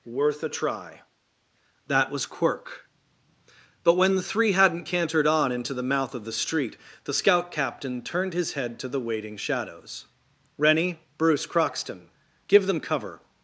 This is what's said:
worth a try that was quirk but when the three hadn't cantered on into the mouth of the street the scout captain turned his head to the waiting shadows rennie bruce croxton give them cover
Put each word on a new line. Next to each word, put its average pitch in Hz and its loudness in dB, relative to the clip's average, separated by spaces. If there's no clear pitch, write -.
worth 143 0
a 156 -4
try 101 -4
that 135 2
was 139 -4
quirk - -2
but 170 6
when 190 6
the 185 0
three 220 0
hadn't 170 4
cantered 165 0
on 151 2
into 123 -4
the 123 -4
mouth 135 -2
of 110 -8
the 113 -6
street 135 -4
the - -4
scout 175 2
captain 127 -4
turned 180 -4
his 170 -2
head 120 -4
to 127 -8
the 131 -2
waiting 110 -4
shadows 98 -6
rennie 160 2
bruce 160 2
croxton 113 -2
give 190 6
them 180 0
cover 107 -4